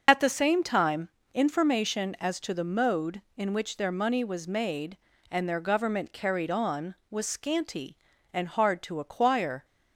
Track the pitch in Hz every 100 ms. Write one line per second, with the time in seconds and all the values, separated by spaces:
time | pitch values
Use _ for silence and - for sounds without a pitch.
0 | - 277 269 - 294 349 330 226 165 151
1 | 170 _ _ 240 285 339 311 233 214 220
2 | 196 175 180 185 - 175 170 202 247 175
3 | 160 196 _ - 196 208 214 - 196 180
4 | 220 247 226 180 165 208 226 147 156 185
5 | _ _ _ 180 180 170 170 208 226 208
6 | 147 - 196 185 165 190 214 147 170 -
7 | _ 214 214 - 277 330 302 170 131 -
8 | _ _ _ 180 175 226 214 175 - 165
9 | 143 - 240 262 165 131 _ _ _